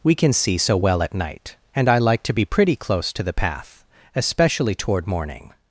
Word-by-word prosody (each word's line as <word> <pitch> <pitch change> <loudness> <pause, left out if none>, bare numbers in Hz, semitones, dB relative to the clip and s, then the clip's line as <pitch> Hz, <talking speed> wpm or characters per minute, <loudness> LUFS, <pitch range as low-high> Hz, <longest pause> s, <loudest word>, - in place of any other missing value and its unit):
"We 160 +1 +5
can 150 -3 +3
see 95 -6 +2
so 90 - +3
well 90 -2 +2
at 85 - -6
night, 90 -6 -8 0.2
and 135 -2 +1
I 120 -1 +6
like 115 -1 +2
to - - -2
be 110 - +1
pretty 190 - +3
close 95 -8 -3
to - - -5
the - - -4
path, - - -6 0.3
especially 145 - +1
toward 95 -5 -3
morning." 80 -7 -7
105 Hz, 210 wpm, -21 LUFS, 90-135 Hz, 0.3 s, I